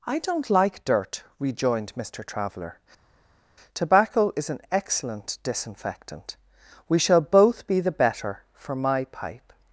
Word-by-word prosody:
"I - - -1
don't 325 -4 -3
like 190 -1 +3
dirt," 95 -1 -1
rejoined 120 -5 -2
Mister 110 -2 -9
Traveller; 100 -5 -8 0.9
"tobacco 205 +4 +4
is 150 - -4
an 150 -4 -7
excellent 125 - -2
disinfectant. - - -8 0.5
We 165 - +4
shall 170 +1 +6
both 200 - +5
be 190 -2 +1
the 185 0 0
better 100 -7 -1
for 140 - -9
my 135 0 0
pipe. 130 - -13
145 Hz, 130 wpm, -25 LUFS, -, 0.9 s, shall